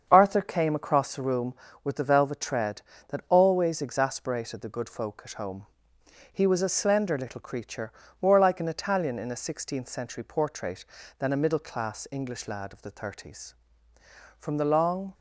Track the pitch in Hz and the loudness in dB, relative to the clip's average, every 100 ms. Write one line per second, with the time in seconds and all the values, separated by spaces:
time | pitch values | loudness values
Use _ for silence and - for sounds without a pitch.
0 | _ 185 202 202 - 180 160 151 - 147 | _ 8 8 2 0 0 0 0 2 2
1 | 135 - 131 127 123 - - - 143 139 | 2 -4 -2 0 -2 -8 -20 -8 -6 -4
2 | 135 143 139 143 - 127 107 104 _ - | 4 4 4 -2 -4 -2 -2 -4 _ -20
3 | _ - _ 180 190 180 170 160 131 - | _ -10 _ 6 6 4 0 -2 -4 -2
4 | 135 - - 123 113 104 113 120 113 - | -2 -2 -4 -4 -6 -10 -8 -8 -8 -6
5 | 110 - - - 101 95 101 _ _ _ | -8 -8 -16 -10 -8 -8 -14 _ _ _
6 | _ - - - 190 180 185 - 202 208 | _ -20 -14 0 2 2 0 0 2 2
7 | 202 143 127 117 - 127 110 - 110 - | 0 -4 -4 -10 -8 -8 -8 -10 -10 -12
8 | - _ 185 196 190 180 165 160 - 196 | -20 _ 4 6 6 4 -6 -6 -2 -2
9 | 156 120 120 120 - 151 - 135 123 - | 0 -4 -6 -6 -8 -8 -6 -6 -6 -10
10 | 120 - 117 - 151 - 90 92 - - | -10 -10 -6 -2 -2 -2 -8 -8 -16 -20
11 | - _ 135 139 156 156 - 123 110 - | -20 _ -2 0 0 0 -4 -6 -6 -6
12 | - 139 131 120 - 101 98 101 104 - | -10 -8 -8 -8 -8 -8 -10 -12 -16 -10
13 | 104 - - - - _ _ _ _ _ | -10 -10 -18 -16 -18 _ _ _ _ _
14 | _ - - _ - 147 147 156 170 185 | _ -20 -20 _ -6 -2 2 2 2 -2
15 | 196 - | -8 -14